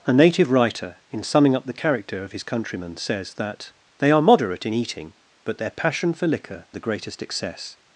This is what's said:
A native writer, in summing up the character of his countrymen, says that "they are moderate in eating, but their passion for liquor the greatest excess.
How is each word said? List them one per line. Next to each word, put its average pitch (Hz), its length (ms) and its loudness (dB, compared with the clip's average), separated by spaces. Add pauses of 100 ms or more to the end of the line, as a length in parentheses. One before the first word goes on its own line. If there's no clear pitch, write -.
A 135 60 2
native 165 360 6
writer, 117 480 0 (140)
in 110 100 -8
summing 143 340 4
up 127 120 -6
the 123 60 -8
character 110 500 -4
of 92 80 -12
his 101 120 -10
countrymen, 92 540 -8
says 98 380 -6
that 107 360 -8 (280)
"they 139 120 4
are 151 100 6
moderate 147 440 4
in 110 80 -2
eating, 110 400 -6 (300)
but - 160 -6
their 107 100 -4
passion 165 440 -2
for 180 120 -4
liquor 104 460 -4
the 151 100 -12
greatest 107 400 -6
excess. - 560 -10 (180)